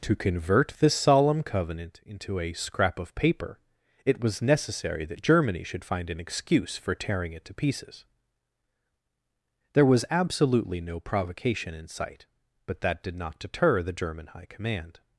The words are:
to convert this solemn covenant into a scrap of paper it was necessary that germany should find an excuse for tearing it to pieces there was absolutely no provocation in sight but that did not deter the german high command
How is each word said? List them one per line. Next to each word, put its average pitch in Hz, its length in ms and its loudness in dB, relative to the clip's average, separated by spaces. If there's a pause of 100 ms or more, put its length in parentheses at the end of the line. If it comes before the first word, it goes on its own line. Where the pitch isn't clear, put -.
to - 140 0
convert 95 540 2 (100)
this 151 160 6
solemn 147 480 4
covenant 85 600 -6
into 98 360 -8
a 85 140 -4
scrap - 440 -2
of 90 180 -10
paper - 440 0 (440)
it 131 180 2
was 110 200 0
necessary 95 640 0
that 82 160 -10
germany 143 420 4
should - 220 -10
find 87 240 -4
an 82 100 -6
excuse - 560 -2
for - 200 -4
tearing 87 380 -4
it 80 120 -16
to - 100 -18
pieces - 520 -6 (1700)
there 143 120 8
was 127 240 6
absolutely 131 720 0
no 85 200 -8
provocation 92 760 -4
in 80 140 -14
sight - 380 -10 (400)
but - 140 -8
that 87 240 -2
did 87 120 -8
not 82 220 -8
deter 127 440 0
the 87 100 -6
german 80 360 -6
high 87 180 -18
command 95 540 -8 (180)